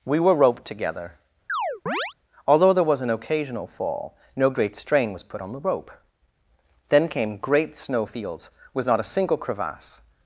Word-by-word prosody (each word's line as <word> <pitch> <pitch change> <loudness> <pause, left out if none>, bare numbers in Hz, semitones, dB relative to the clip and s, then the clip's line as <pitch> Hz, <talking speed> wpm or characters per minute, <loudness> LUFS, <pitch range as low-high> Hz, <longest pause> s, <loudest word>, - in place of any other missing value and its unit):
We 145 +4 +2
were 185 +2 +6
roped 125 -5 +4
together, 85 0 -6 1.3
although 180 +7 +8
there 185 -1 +4
was 150 -4 +2
an 120 -2 -1
occasional 125 +2 -3
fall - - -6 0.2
no 135 0 +4
great 105 -5 -1
strain 120 -2 +1
was 85 - -12
put 105 - -11
on 95 +4 -9
the 135 - -10
rope. - - -3 1.0
Then 150 +3 +6
came 105 -7 -3
great 145 +7 +1
snow 120 -6 -2
fields 105 - -9 0.2
with 130 -1 -3
not 115 -3 +4
a - - -1
single 190 - 0
crevasse. 60 - -7
135 Hz, 165 wpm, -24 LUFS, 110-150 Hz, 1.3 s, although